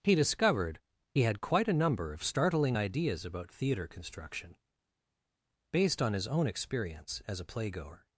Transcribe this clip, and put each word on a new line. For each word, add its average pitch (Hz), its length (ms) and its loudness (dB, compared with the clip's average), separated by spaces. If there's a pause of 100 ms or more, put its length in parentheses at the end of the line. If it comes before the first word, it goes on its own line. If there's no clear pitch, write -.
He 202 120 6
discovered 135 640 2 (340)
he 143 80 4
had 113 200 2
quite - 260 2
a 214 60 2
number 135 380 2
of 78 120 -10
startling 147 540 2
ideas 104 480 -2
about 92 260 -8
theatre 113 380 -2
construction, - 680 -12 (1160)
based 175 300 2
on 110 120 2
his 95 140 -2
own 151 200 2
experience - 800 -6
as 92 120 -6
a 87 60 -8
playgoer. 92 580 -6 (140)